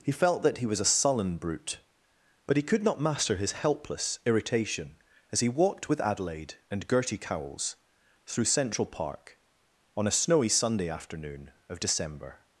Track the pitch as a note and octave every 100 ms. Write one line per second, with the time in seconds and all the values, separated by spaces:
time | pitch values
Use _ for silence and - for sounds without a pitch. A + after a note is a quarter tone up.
0 | - C#3 F3+ E3+ D3 A#2+ A#2+ G2+ G2 -
1 | C#3 B2+ F#2+ E2+ E2+ D#2+ - - _ _
2 | _ _ _ _ - C#3+ D3 A3 G#3 -
3 | D3+ C#3+ - F#2+ G2 - D#3 C#3+ - D2
4 | - - B2 A2 - A#2+ G#2 - D2 -
5 | _ _ _ - A#2+ C3 F#3+ - - D3
6 | G#2+ G2+ F2+ D#2+ D#2 - _ G2+ - B2+
7 | B2 G2+ - F2 C#2 - - - _ _
8 | _ _ - - A2+ - C3 G2+ - -
9 | D2+ - - - _ _ _ _ _ -
10 | G#2 - - E3 A2+ - A#2 A2+ E2+ D#2+
11 | - E2 D2+ C#2+ C#2+ _ - F2+ G2+ -
12 | D#2+ D2 C2+ - _ _